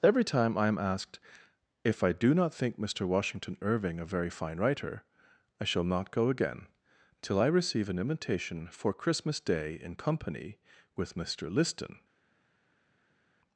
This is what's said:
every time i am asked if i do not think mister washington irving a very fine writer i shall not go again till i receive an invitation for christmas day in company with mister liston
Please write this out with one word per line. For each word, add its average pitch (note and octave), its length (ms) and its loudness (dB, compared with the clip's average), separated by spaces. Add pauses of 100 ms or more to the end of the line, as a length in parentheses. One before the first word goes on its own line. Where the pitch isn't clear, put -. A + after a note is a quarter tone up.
every A3 200 6
time A#2 340 2
i G#2+ 100 4
am G#2+ 120 2
asked F#2+ 400 -2 (640)
if A2+ 200 2
i F2+ 80 6
do A#2 220 4
not E3+ 180 2
think - 280 -4
mister G#2 260 -4
washington F#2 560 -2
irving G2 380 0
a E2+ 60 -6
very F2 260 -2
fine D#2+ 260 -6
writer A2+ 460 -2 (560)
i - 40 -2
shall F#2+ 200 0
not F2+ 260 0
go A#2+ 220 2
again E2+ 340 -2 (560)
till G2 180 0
i A2 60 6
receive D3+ 420 2
an F#2 120 -2
invitation F#2 720 -4
for - 240 -2
christmas - 440 -2
day D#2+ 360 -2
in F2 180 -12
company G#2 640 -6 (380)
with F#2 200 -4
mister E2 360 -6
liston - 480 -2 (1600)